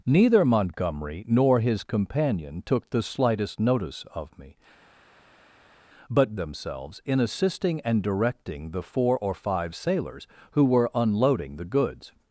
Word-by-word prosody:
Neither 205 - +7
Montgomery 90 - -1
nor 125 +2 +5
his 115 -3 0
companion 100 - -2
took 130 -3 -1
the 115 -2 0
slightest 110 -6 -1
notice 120 - 0
of - - -10
me, 70 +1 -21 1.5
but 120 -4 +2
themselves 75 -3 -8
in 135 -1 +1
assisting 170 - 0
and 115 -4 0
directing 100 - -3
the 90 - -5
four 125 0 0
or 100 -1 -3
five 85 -2 -4
sailors - - -4 0.2
who 145 - +4
were 125 -2 +4
unloading 115 - +1
the 85 - -9
goods. 140 +10 -2
115 Hz, 130 wpm, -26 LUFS, 90-130 Hz, 1.5 s, Neither